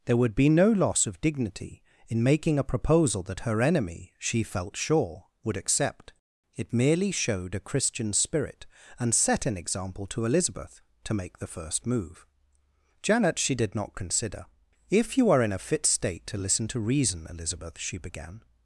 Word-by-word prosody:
There 120 - +3
would 120 -4 +2
be 140 +2 +5
no 180 +7 +7
loss 175 -11 +4
of 110 -7 -9
dignity 135 - -4 0.2
in 115 0 -1
making 150 +3 +3
a 135 - -3
proposal 145 - +3
that 95 +3 -10
her 110 +1 -1
enemy, 90 - 0
she 115 -1 -1
felt - - -8
sure, - - -1 0.2
would - - -3
accept: - - 0 0.4
it - - -9
merely 160 +11 +3
showed 95 - -2
a 100 - -8
Christian 115 -4 -1
spirit, 100 - 0 0.3
and 120 -2 -1
set 245 - +4
an 105 - -2
example 95 +3 -6
to 115 +3 -4
Elizabeth, 170 +9 -1 0.2
to - - -5
make 95 -4 -6
the - - -9
first 80 +7 -5
move. 115 -9 -4 0.8
Janet 200 -6 +3
she 140 - +2
did 115 -4 -2
not 100 -3 -5
consider. 90 -5 -3 0.4
"If 230 +7 +2
you 240 -5 +6
are 135 -10 +6
in 105 -3 -1
a 95 - -7
fit - - -2
state - - +2
to 100 -2 -6
listen 105 +4 +2
to 110 -1 -4
reason, 110 - +1
Elizabeth," 85 0 -7
she - - -6
began. 90 +10 -14
115 Hz, 175 wpm, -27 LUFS, 95-150 Hz, 0.8 s, no